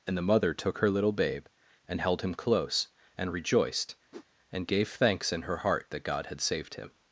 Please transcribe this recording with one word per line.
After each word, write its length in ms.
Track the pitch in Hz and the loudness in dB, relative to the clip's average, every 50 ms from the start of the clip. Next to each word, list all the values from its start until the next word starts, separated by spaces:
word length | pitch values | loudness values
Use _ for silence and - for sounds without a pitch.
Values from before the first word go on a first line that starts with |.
| _ | _
And 100 | - 95 | -2 -2
the 60 | 90 87 | 0 4
mother 300 | 92 107 110 95 85 78 | 4 4 4 4 2 0
took 260 | - - 98 - - | 0 -2 -4 0 2
her 100 | - 104 | 2 2
little 220 | 98 101 101 107 | 4 4 2 2
babe, 340 | 104 98 87 76 67 71 - - _ _ _ _ _ _ _ | 2 2 0 0 0 -4 -8 -14 _ _ _ _ _ _ _
and 140 | - 90 85 | -6 -4 -2
held 200 | - 92 90 85 | 0 0 0 0
him 120 | - 95 85 | -2 -4 -4
close, 540 | - - 120 117 98 73 - - - - - _ _ _ _ _ | -4 0 2 2 2 2 0 -2 -2 -2 -4 _ _ _ _ _
and 160 | - 92 92 | -6 -6 -4
rejoiced, 640 | 87 87 80 - 127 113 78 62 - - - - - _ _ _ - - - _ _ _ _ _ | -4 -4 0 4 4 4 4 4 -2 -4 -6 -6 -10 _ _ _ -18 -18 -18 _ _ _ _ _
and 160 | - 92 90 | -6 -6 -2
gave 220 | - 98 98 107 - | 0 2 2 2 0
thanks 420 | - - 131 113 98 87 - - 87 | 2 4 4 4 4 2 -2 -4 -4
in 100 | 82 - | -4 -2
her 140 | - 90 | -4 -4
heart 300 | 85 - 101 87 67 - _ | 0 2 2 2 2 -2 _
that 120 | - 73 - | -10 -6 -4
God 240 | - 71 71 71 | -4 -4 -4 -4
had 140 | - - 71 | -8 -6 -4
saved 340 | - - 87 82 - - - | -2 -2 -2 -2 -4 -8 -12
him. 180 | - - - _ _ _ _ | -12 -12 -14 _ _ _ _